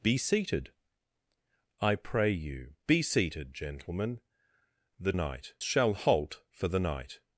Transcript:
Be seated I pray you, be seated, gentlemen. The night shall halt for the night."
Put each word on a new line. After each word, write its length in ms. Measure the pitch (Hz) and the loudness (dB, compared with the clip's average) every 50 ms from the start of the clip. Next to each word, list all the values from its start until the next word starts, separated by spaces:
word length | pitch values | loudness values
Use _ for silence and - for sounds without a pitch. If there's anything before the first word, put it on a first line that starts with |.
| - | 4
Be 140 | 107 120 | 2 2
seated 540 | - - - 202 214 196 - - 71 64 - _ _ _ _ _ _ _ _ _ _ _ _ _ _ _ _ _ _ _ _ _ _ 104 | 2 2 2 2 2 2 0 -2 -4 -4 -6 _ _ _ _ _ _ _ _ _ _ _ _ _ _ _ _ _ _ _ _ _ _ 2
I 120 | 107 104 | 2 2
pray 340 | 101 - - - 117 104 107 | 0 -2 -2 0 2 2 2
you, 460 | 101 82 78 73 67 65 64 67 73 _ _ | 2 0 -4 -6 -8 -8 -10 -12 -16 _ _
be 160 | - 156 170 | 2 4 4
seated, 540 | 151 - - 127 95 80 - 78 71 65 65 | 4 2 2 2 2 2 -2 -8 -10 -10 -10
gentlemen. 680 | - 78 73 71 69 - - 85 92 104 117 123 120 _ _ _ _ _ _ _ _ _ _ _ _ _ _ _ _ | -8 -8 -8 -8 -8 -8 -6 -4 -2 -2 -4 -4 -8 _ _ _ _ _ _ _ _ _ _ _ _ _ _ _ _
The 140 | 90 95 | -2 0
night 420 | 90 90 80 71 65 65 - - _ _ | 0 2 0 -2 -4 -8 -12 -16 _ _
shall 340 | - - - 135 127 110 101 | -8 0 2 4 4 4 2
halt 500 | 92 - 147 117 78 76 - - - _ _ | 2 4 4 4 4 2 -4 -10 -18 _ _
for 160 | _ - - | _ -4 -4
the 100 | 87 87 | 0 0
night." 420 | 95 92 82 73 67 62 - - - _ _ _ | 0 0 0 -2 -4 -8 -12 -16 -20 _ _ _